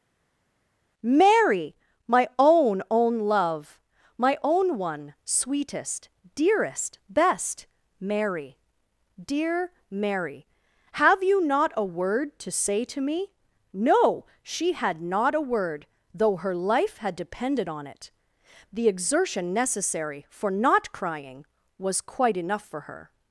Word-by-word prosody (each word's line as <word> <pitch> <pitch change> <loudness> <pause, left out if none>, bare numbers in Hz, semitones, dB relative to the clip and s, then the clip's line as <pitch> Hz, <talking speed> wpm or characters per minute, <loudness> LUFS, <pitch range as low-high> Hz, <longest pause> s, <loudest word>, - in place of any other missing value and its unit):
"Mary! 315 - +5 0.3
my 250 +1 +4
own, 275 -8 +6
own 230 0 +2
love! 170 -8 -1 0.4
my 265 +4 +2
own 345 +2 +2
one! 150 -5 -7
sweetest! 285 +2 -2 0.3
dearest! 390 +9 0
best! 345 +4 +1 0.3
Mary! 190 - -4 0.7
dear 335 - -3 0.2
Mary! 190 -8 -4 0.5
have 325 +6 +6
you 385 0 +3
not 300 +1 +2
a 220 - -1
word 200 - -3
to 185 - -10
say 200 +7 0
to 280 - -8
me?" 340 +8 -4 0.4
No; 300 - +3 0.2
she 340 +2 -2
had 200 - -3
not 210 - 0
a 305 - +1
word, 190 - -3 0.3
though 205 +1 +1
her 185 +2 -4
life 225 - 0
had 195 -5 -5
depended 235 - -4
on 150 -3 -9
it. 135 - -18 0.6
The 230 +3 -2
exertion 195 - 0
necessary 185 - -1
for 205 -2 -4
not 290 - +3
crying 150 -6 -8 0.3
was 190 -1 -1
quite 240 -6 0
enough 205 +4 -4
for 155 -7 -12
her. - - -17
215 Hz, 120 wpm, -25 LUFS, 180-295 Hz, 0.7 s, own